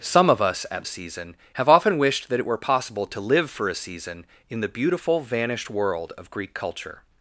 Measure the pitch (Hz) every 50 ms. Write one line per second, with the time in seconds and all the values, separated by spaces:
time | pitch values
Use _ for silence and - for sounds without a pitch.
0 | - - - 175 185 175 127 - 104 95 90 - - - 95 90 82 - - -
1 | 90 85 - 87 85 85 82 _ _ _ _ - 127 143 156 170 - 220 185 151
2 | 139 139 135 - - - 127 123 - - 113 107 - - 135 127 127 - 107 101
3 | 101 - - 104 98 110 135 170 165 135 - - 107 95 87 - - 95 90 85
4 | - 90 85 85 85 _ - _ _ _ 117 113 107 101 - 117 131 175 180 165
5 | - 170 165 165 135 113 123 113 117 117 120 113 - - 113 101 101 98 90 82
6 | 85 80 - - 87 - - 104 98 98 _ - - 90 - - - - - -
7 | _ _ _ _